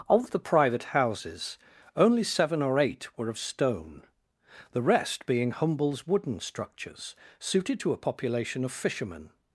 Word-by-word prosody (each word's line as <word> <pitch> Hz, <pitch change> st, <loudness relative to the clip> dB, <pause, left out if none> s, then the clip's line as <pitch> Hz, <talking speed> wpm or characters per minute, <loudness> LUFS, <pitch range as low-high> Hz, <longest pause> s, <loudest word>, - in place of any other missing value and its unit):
Of 225 Hz, +6 st, +5 dB
the 195 Hz, -, 0 dB
private 145 Hz, -9 st, +4 dB
houses, 110 Hz, -, -1 dB, 0.4 s
only 220 Hz, +7 st, +6 dB
seven 165 Hz, -5 st, +2 dB
or 135 Hz, 0 st, +2 dB
eight 145 Hz, -4 st, -1 dB
were 115 Hz, -1 st, -4 dB
of 110 Hz, -1 st, -6 dB
stone, 80 Hz, -, -2 dB, 0.7 s
the -, -, -1 dB
rest -, -, +2 dB
being 120 Hz, -1 st, +1 dB
humbles 145 Hz, +1 st, -1 dB
wooden 200 Hz, +3 st, 0 dB
structures, -, -, -9 dB, 0.2 s
suited 200 Hz, +6 st, 0 dB
to -, -, +1 dB
a -, -, -4 dB
population 120 Hz, 0 st, -3 dB
of 130 Hz, -, -4 dB
fishermen. 80 Hz, -11 st, -5 dB
135 Hz, 145 wpm, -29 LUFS, 120-170 Hz, 0.7 s, only